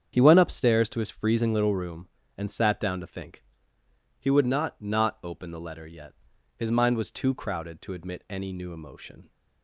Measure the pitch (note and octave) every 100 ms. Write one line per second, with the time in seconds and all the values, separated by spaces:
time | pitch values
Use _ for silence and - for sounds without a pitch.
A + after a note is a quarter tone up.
0 | _ B2 C3+ F3 F3 - A#2+ A2+ A2+ A2+
1 | A2 - G#2+ A2+ A2+ A2 G#2 F#2+ F2+ E2
2 | E2+ _ _ - G2+ - A2 G#2 G2+ F#2
3 | F2 - D#2 - _ _ _ _ _ _
4 | _ _ C#3 C#3+ B2 C#3 D#3 _ G#2 G#2+
5 | A2 - F2 E2+ F2 E2 E2 D#2+ D#2+ E2
6 | C#2 _ _ _ _ _ A2+ A#2 A#2+ A#2
7 | G#2+ - C3 C3 - F2 E2 E2 - F2+
8 | F2+ F2+ _ F#2+ F#2+ F#2 F2+ E2 D2+ C2+
9 | - - - _ _ _